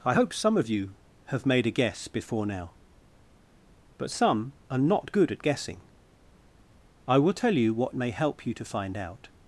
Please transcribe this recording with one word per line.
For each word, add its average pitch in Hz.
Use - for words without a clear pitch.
I 123
hope 240
some 214
of 123
you 98
have -
made 127
a 113
guess 117
before 107
now; 92
but 131
some 135
are 131
not 160
good 175
at -
guessing. -
I 131
will 165
tell 226
you 113
what 120
may 123
help 143
you 117
to 113
find 95
out. 92